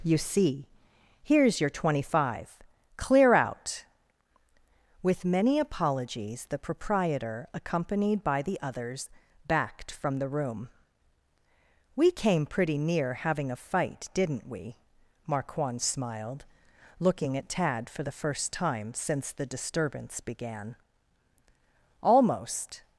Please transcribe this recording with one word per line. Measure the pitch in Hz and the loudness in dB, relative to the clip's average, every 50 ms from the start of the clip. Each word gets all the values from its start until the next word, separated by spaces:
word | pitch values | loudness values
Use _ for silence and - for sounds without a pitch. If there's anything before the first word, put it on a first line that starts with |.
| - | 4
You | 165 160 | 2 2
see" | 147 - - - 202 196 151 131 139 139 _ - - _ _ _ _ _ _ _ _ - | 2 2 2 2 4 4 4 2 -2 -10 _ -20 -20 _ _ _ _ _ _ _ _ 0
"Here's | - 294 302 277 240 180 - | 4 6 6 6 6 4 2
your | 156 143 | -2 -2
twenty | - - - 160 147 143 | -2 0 0 0 2 0
five. | 139 - - 160 143 123 110 82 - - - _ - - _ _ _ _ _ | 0 2 2 2 2 2 -4 -6 -10 -14 -20 _ -20 -20 _ _ _ _ _
Clear | - - - 262 269 269 254 226 | -12 0 4 6 8 8 8 8
out!" | 160 123 104 - - _ - - - - _ _ _ _ _ _ _ _ _ _ _ _ _ _ _ _ _ _ _ _ _ _ _ - | 6 4 2 -2 -8 _ -10 -10 -10 -14 _ _ _ _ _ _ _ _ _ _ _ _ _ _ _ _ _ _ _ _ _ _ _ 0
With | 185 180 - - | 0 0 0 0
many | 180 175 185 208 254 285 302 | 0 2 4 4 4 4 2
apologies | 294 294 - - 175 147 135 135 123 117 - 123 104 104 117 123 - _ | 0 -2 -2 0 0 0 0 0 -4 -6 -8 -8 -8 -8 -8 -10 -8 _
the | 147 | -8
proprietor, | 139 - - - _ - - 214 196 185 170 147 127 117 113 110 113 139 _ - | -6 -4 -8 -8 _ -2 0 0 2 2 0 0 -2 -2 -6 -6 -8 -10 _ -12
accompanied | 165 _ - - 170 175 - 214 202 202 208 214 202 - | -12 _ -2 -2 -2 -2 0 0 0 2 2 0 0 0
by | 151 139 139 | 0 0 0
the | 143 - 196 - - | 0 -2 -6 -4 -6
others, | 139 117 123 120 120 127 131 - - - - _ _ _ _ _ | -6 -6 -6 -8 -8 -8 -10 -12 -14 -16 -20 _ _ _ _ _
backed | - 160 156 127 107 - - - - | 0 2 2 2 0 -6 -14 -14 -14
from | - - - 147 135 | -10 -4 -4 -2 -2
the | 135 139 | -2 -4
room. | 135 139 151 147 127 120 123 127 123 _ _ _ _ _ _ _ _ _ _ _ _ _ _ _ _ _ _ _ _ _ _ _ _ _ | -2 -2 -2 -2 -2 -4 -8 -10 -14 _ _ _ _ _ _ _ _ _ _ _ _ _ _ _ _ _ _ _ _ _ _ _ _ _
"We | - 320 359 | 4 4 4
came | 349 - - 220 185 160 147 | 4 4 2 4 4 4 2
pretty | - - - 185 156 151 143 | 0 0 0 2 2 2 0
near | 147 160 175 165 139 127 127 | 0 2 2 0 0 -2 -4
having | - - 160 156 147 143 131 | -4 -2 -2 -2 -2 -2 -4
a | 123 | -6
fight, | - - - - 180 156 - - - - - _ | -8 -6 -2 0 0 0 0 -4 -12 -16 -6 _
didn't | 185 190 165 147 110 - | -2 0 0 -2 -6 -6
we?" | - 120 90 85 113 - _ _ _ _ _ _ _ _ _ _ | -10 -12 -10 -12 -14 -14 _ _ _ _ _ _ _ _ _ _
Marquand | - 147 139 123 - - - 147 127 120 120 - | -4 -4 -4 -4 -6 -4 -4 -4 -4 -4 -4 -4
smiled, | - - 143 127 117 113 107 107 113 135 143 - - _ _ _ _ _ _ - - - | -4 -4 -4 -6 -6 -6 -8 -8 -10 -10 -12 -14 -20 _ _ _ _ _ _ -20 -20 -10
looking | - 170 185 180 - - 139 131 | 2 2 2 2 2 -2 -2 -2
at | 135 - - | -4 -6 -6
Tad | - - 180 151 123 113 123 - | -4 -2 0 0 0 -2 -6 -8
for | - - | -8 -8
the | 147 143 - - | -8 -8 -8 -4
first | - 151 135 - - - - | -4 -4 -4 -4 -6 -6 -4
time | - 180 160 127 110 104 113 117 | -2 -2 -2 -2 -2 -6 -8 -8
since | - - - 151 139 131 - - | -8 -4 -4 -4 -4 -4 -8 -8
the | - 143 | -8 -8
disturbance | 127 135 123 - - - 170 156 143 - 123 120 - - - | -6 -6 -8 -8 -6 -2 -2 -2 -2 -4 -8 -12 -12 -14 -10
began. | - - 120 - 120 117 113 107 101 110 120 _ _ _ _ _ _ _ _ _ _ _ _ _ _ _ _ _ _ _ _ _ _ _ _ _ | -10 -10 -10 -8 -8 -8 -8 -8 -10 -12 -14 _ _ _ _ _ _ _ _ _ _ _ _ _ _ _ _ _ _ _ _ _ _ _ _ _
"Almost." | - 190 226 269 254 185 123 101 117 - - - - - - - - _ _ | 4 6 8 8 8 6 2 -2 -4 -8 -8 -8 -8 -10 -14 -20 -20 _ _